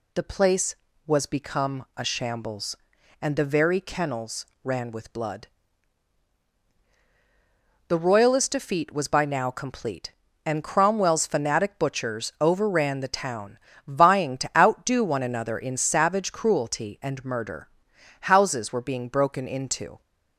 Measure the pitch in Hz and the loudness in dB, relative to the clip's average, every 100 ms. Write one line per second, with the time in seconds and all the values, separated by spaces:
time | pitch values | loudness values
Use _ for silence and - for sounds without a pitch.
0 | _ - - - 196 185 - - _ _ | _ -6 -6 2 2 2 -2 -8 _ _
1 | - 151 - 143 - 151 139 135 - - | 0 0 0 -8 -4 -4 -2 -4 -12 -8
2 | 120 - 120 117 113 104 - - _ _ | -6 -4 -4 -6 -8 -8 -10 -12 _ _
3 | _ _ 156 147 143 147 165 185 - - | _ _ -4 0 2 4 4 2 -4 -4
4 | 160 117 113 - - _ 131 127 120 113 | -4 -4 -8 -12 -14 _ -4 -4 -4 -10
5 | - 117 110 98 - _ _ _ _ _ | -10 -8 -6 -8 -16 _ _ _ _ _
6 | _ _ _ _ _ _ _ _ _ _ | _ _ _ _ _ _ _ _ _ _
7 | _ _ _ _ _ _ _ _ _ 170 | _ _ _ _ _ _ _ _ _ 0
8 | 175 202 247 262 - 269 - 180 147 147 | 4 6 6 4 0 -4 -4 -4 -4 -6
9 | 143 147 147 139 127 - 135 - 117 90 | 0 0 2 -2 -4 -6 -12 -8 -8 -8
10 | - _ _ _ - 156 - - 196 214 | -16 _ _ _ -4 -4 0 4 4 4
11 | 185 160 - 151 147 151 196 _ 151 - | 2 2 0 -2 0 0 0 _ -2 -2
12 | 120 110 - _ 156 185 214 170 143 135 | -6 -6 -10 _ 2 2 0 0 0 -2
13 | 131 - 135 117 101 110 _ - - 139 | -6 -6 -6 -8 -10 -18 _ -20 -14 6
14 | 170 196 151 127 - 160 196 226 - 247 | 8 8 0 -4 0 6 6 6 0 0
15 | 202 139 123 120 113 110 131 127 - 160 | 2 0 0 -4 -4 -6 -6 -4 0 2
16 | 165 190 185 - 226 175 113 - 107 - | 2 0 -6 -2 0 0 0 -6 -8 -8
17 | 139 131 131 123 104 78 - _ _ _ | -8 -8 -6 -6 -4 -10 -12 _ _ _
18 | - _ - 190 196 135 104 123 123 131 | -20 _ 4 6 6 0 -4 -6 -4 -6
19 | 123 139 139 - 131 135 135 - 82 - | -2 0 0 0 -6 -6 -6 -6 -8 -14
20 | _ _ _ | _ _ _